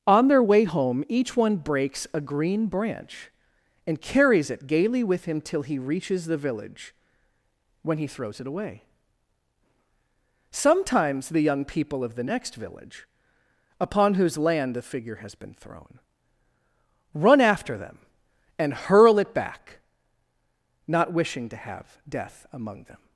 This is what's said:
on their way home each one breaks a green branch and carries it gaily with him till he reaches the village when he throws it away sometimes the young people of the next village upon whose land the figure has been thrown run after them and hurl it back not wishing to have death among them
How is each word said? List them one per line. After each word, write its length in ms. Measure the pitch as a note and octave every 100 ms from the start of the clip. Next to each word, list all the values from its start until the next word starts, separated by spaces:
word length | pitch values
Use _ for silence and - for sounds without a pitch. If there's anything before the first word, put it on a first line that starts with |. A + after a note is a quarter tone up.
| -
on 220 | G3+ C4
their 140 | C#4
way 200 | A3 G#3
home 400 | G#3+ D#3+ B2+ B2 -
each 300 | A3+ B3+ -
one 200 | A3 G3+
breaks 500 | D3 C#3 C#3 - -
a 80 | D#3+
green 460 | C#3+ C#3+ E3 G3+ A3
branch 640 | F3+ A3 - - - - _ _ _ _ _
and 160 | - D#3
carries 480 | - C4 C#4 G3+ C#3
it 180 | A2 C3+
gaily 360 | D#3 G#3 B3+
with 220 | A3+ F3+
him 160 | - D#3
till 200 | - D#3
he 160 | C3+ C#3+
reaches 480 | C3 F3 - F#3
the 120 | E3 D#3+
village 560 | C#3+ A2 G#2 G2 - _ _ _ _ _ _ _ _ _
when 140 | D#3 D#3
he 100 | C#3+
throws 320 | - A2+ -
it 60 |
away 380 | B2+ E3 G3+ G2+ _ _ _ _ _ _ _ _ _ _ _ _ _ _ _ _ _
sometimes 760 | - C#4+ F4+ F#4+ A#3 D3+ C#3 -
the 120 | D#3+
young 240 | D3+ C#3
people 380 | C#3 E3 C#3+ C#3
of 120 | A#2+
the 80 | A#2
next 320 | B2 B3 -
village 520 | A#2+ G2 F2+ D#2+ - - _ _ _ _ _ _ _
upon 360 | F3+ G3+ G3+
whose 220 | F#3+ F3 D3+
land 380 | D#3 D#3+ C3
the 80 | A#2+
figure 320 | - C3+ A#2
has 180 | G#2+ G#2
been 220 | - G2+
thrown 440 | - - E2 - - _ _ _ _ _ _ _ _ _ _ _
run 260 | D3+ F#3+ C#4+
after 360 | A#3 G3+ - G2+
them 200 | - - _ _ _ _ _ -
and 140 | D3
hurl 440 | - - G3 A3+ G#3
it 160 | G3
back 460 | C3+ F#2 - - - _ _ _ _ _ _ _ _ _ _ -
not 240 | E3 E3+
wishing 380 | E3+ D#3+ C#3 A#2
to 60 |
have 440 | A2+ - F#2 - _ -
death 380 | C3+ F#2+ - _
among 300 | C3+ G#2+ G2
them 180 | - - _